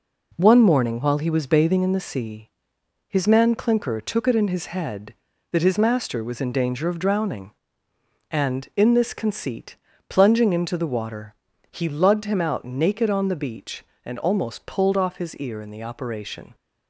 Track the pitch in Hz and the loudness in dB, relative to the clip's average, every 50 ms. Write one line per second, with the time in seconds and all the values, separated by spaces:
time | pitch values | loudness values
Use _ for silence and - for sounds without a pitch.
0 | _ _ _ _ _ _ _ - 170 208 233 247 233 196 156 135 120 117 117 117 | _ _ _ _ _ _ _ 4 6 8 8 8 8 8 6 4 2 0 -2 0
1 | 131 147 143 147 151 165 156 160 147 131 160 151 156 165 190 185 185 185 185 190 | 0 2 2 2 0 0 0 0 0 2 4 4 4 4 2 2 2 0 0 -2
2 | - - - 135 117 110 107 110 110 _ _ _ _ _ _ _ _ _ _ _ | -4 -4 -6 -6 -4 -4 -10 -12 -16 _ _ _ _ _ _ _ _ _ _ _
3 | _ _ - 190 175 202 220 220 233 233 233 - - 240 226 214 - - 113 110 | _ _ -2 0 2 4 4 4 4 2 0 0 0 0 0 0 0 -2 -6 -4
4 | - - - 226 - 262 233 220 208 196 180 175 - - - 185 170 131 107 98 | -6 -4 -4 0 0 2 0 2 0 0 -2 -4 -6 -6 -6 -6 -6 -4 -6 -8
5 | 104 - - _ _ _ _ _ _ _ - 170 160 185 180 208 214 226 240 254 | -10 -14 -18 _ _ _ _ _ _ _ -2 2 2 2 2 2 2 2 0 -2
6 | - - - 117 110 120 120 - 139 123 120 135 127 123 123 120 151 175 175 165 | -4 -4 -6 -6 -4 -6 -4 -4 -4 -2 0 0 0 0 -2 -2 -4 -4 -4 -2
7 | 175 196 202 208 214 202 131 101 95 104 _ _ _ _ _ _ _ _ _ _ | -2 0 0 0 -2 -4 -6 -8 -10 -14 _ _ _ _ _ _ _ _ _ _
8 | _ _ _ _ _ _ - 151 143 131 127 135 135 - _ - 208 233 240 240 | _ _ _ _ _ _ -2 -2 0 0 -2 -4 -6 -6 _ 2 4 4 4 4
9 | 233 - - - - 214 202 - - 139 117 113 - - - _ _ _ _ _ | 2 0 -4 -4 -4 -4 -4 -2 -6 -6 -6 -6 -12 -16 -20 _ _ _ _ _
10 | _ _ - 185 196 208 226 226 240 208 175 170 175 160 180 160 170 147 123 117 | _ _ 2 4 6 6 6 4 2 2 2 0 -2 -2 -2 -4 -2 -2 -2 -4
11 | 110 113 110 107 107 107 _ _ _ _ _ _ _ _ - - 170 160 143 147 | -4 -4 -8 -10 -12 -14 _ _ _ _ _ _ _ _ -8 -4 -4 -4 0 4
12 | 180 196 214 214 208 208 208 185 170 160 135 - - 127 123 135 156 185 208 - | 4 4 4 2 0 -4 -2 -2 0 -2 -2 -4 -6 -6 -2 0 0 0 0 0
13 | 233 208 202 196 196 190 185 147 151 127 113 113 _ - - - _ _ _ _ | -2 0 0 0 0 -2 -2 -4 -4 -6 -6 -10 _ -14 -14 -14 _ _ _ _
14 | _ - 123 - - 175 208 196 131 113 - - _ - - - 190 190 196 196 | _ -10 -8 -4 -2 0 0 0 -2 -4 -8 -12 _ -8 -2 0 0 2 2 0
15 | 185 185 - - 175 160 - - 143 123 110 107 107 104 104 107 110 117 120 - | -2 -4 -4 -8 -8 -8 -8 -8 -8 -6 -6 -8 -10 -10 -10 -10 -10 -10 -8 -8
16 | 135 120 113 107 104 - - - - - 123 _ _ _ _ _ _ | -8 -6 -6 -8 -8 -10 -12 -14 -14 -18 -20 _ _ _ _ _ _